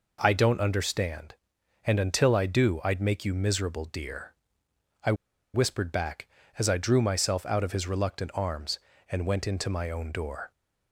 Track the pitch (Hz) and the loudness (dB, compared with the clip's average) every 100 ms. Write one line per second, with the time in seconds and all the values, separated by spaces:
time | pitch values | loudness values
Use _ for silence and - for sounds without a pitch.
0 | _ - 104 101 113 120 101 98 - - | _ 2 2 6 4 4 0 0 -2 -2
1 | 90 78 78 - _ _ _ _ - 104 | -4 -6 -14 -20 _ _ _ _ 0 2
2 | 95 - 135 110 95 123 123 80 95 95 | 2 4 4 4 4 4 4 2 -2 0
3 | 101 101 101 92 101 98 92 80 80 90 | 0 0 -2 0 0 0 -2 -4 -8 -8
4 | 67 69 - _ _ _ _ _ _ _ | -8 -10 -14 _ _ _ _ _ _ _
5 | - 107 _ _ _ 110 127 - 90 92 | -2 -2 _ _ _ 0 0 0 -2 -2
6 | 80 - - _ _ - 101 90 98 127 | -4 -8 -20 _ _ -4 0 0 2 2
7 | 110 92 - 92 - 104 98 98 90 95 | 2 0 0 -2 0 -2 0 -4 -4 -2
8 | 98 - 87 - 95 76 76 - _ _ | -2 -4 -6 -4 -4 -4 -8 -10 _ _
9 | _ 92 87 98 107 95 - 87 85 82 | _ -4 0 -2 -2 -4 -2 -4 -4 -6
10 | 80 87 76 69 - _ _ _ _ | -6 -6 -6 -8 -14 _ _ _ _